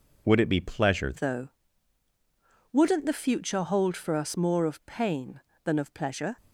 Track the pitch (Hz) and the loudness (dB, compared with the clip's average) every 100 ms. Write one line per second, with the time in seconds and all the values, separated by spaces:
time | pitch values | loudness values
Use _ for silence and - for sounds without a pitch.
0 | _ _ - 110 104 92 - - 104 92 | _ _ 4 4 4 0 -2 2 2 4
1 | 67 - 143 123 135 _ _ _ _ _ | -2 -2 -4 -4 -8 _ _ _ _ _
2 | _ _ _ _ _ _ _ 254 330 311 | _ _ _ _ _ _ _ 2 4 2
3 | 285 - - 240 - 196 165 202 190 180 | -2 -2 -2 -2 -2 -4 0 0 0 -2
4 | - 156 151 - 175 175 160 147 - - | -4 -2 -2 -2 0 2 0 -4 -16 -4
5 | 226 147 123 - _ _ - 151 139 - | -2 -2 -6 -16 _ _ -2 -2 -2 -6
6 | 143 - 156 240 _ | -6 -4 -6 -8 _